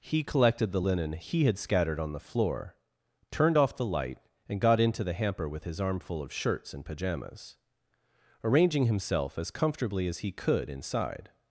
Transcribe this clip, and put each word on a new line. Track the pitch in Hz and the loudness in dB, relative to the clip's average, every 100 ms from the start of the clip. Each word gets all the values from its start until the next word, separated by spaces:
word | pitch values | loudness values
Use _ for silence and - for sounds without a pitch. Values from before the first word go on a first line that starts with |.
He | - 156 | -2 -4
collected | 147 143 120 - 104 | 0 4 4 4 0
the | 95 | 2
linen | 95 90 78 | 2 0 0
he | 78 - 165 | -4 -2 2
had | 139 95 | 2 0
scattered | - 92 82 78 | 0 2 2 -2
on | 78 | -4
the | 73 | -6
floor, | - 117 98 62 87 _ _ _ _ _ _ | -4 0 0 0 -8 _ _ _ _ _ _
turned | - 156 151 | 2 4 4
off | 135 | 2
the | - | 0
light | 117 78 65 65 _ _ - | -2 -2 -4 -8 _ _ -8
and | 101 | 2
got | 113 113 | 4 6
into | 117 110 | 4 2
the | 90 | -4
hamper | 87 107 92 78 | -2 -2 -2 -4
with | 76 | -4
his | 87 82 | -6 -4
armful | 95 92 - 82 | -2 -2 -4 -6
of | 71 | -6
shirts | - 131 90 - | -4 -2 -2 -6
and | 71 | -12
pajamas, | - 76 92 78 50 - - - _ _ _ _ _ _ _ _ | -10 -4 -4 -4 -8 -14 -20 -20 _ _ _ _ _ _ _ _
arranging | 110 135 175 151 | 2 4 4 4
himself | 120 104 - 85 69 - | 2 2 0 0 0 -4
as | 85 | -6
comfortably | - 156 - 110 98 90 | -2 -2 0 -2 0 -2
as | 85 | -2
he | 104 | -6
could | - - 113 62 | -4 0 0 0
inside. | 67 - 120 73 - - _ _ | -8 -4 -4 -4 -8 -16 _ _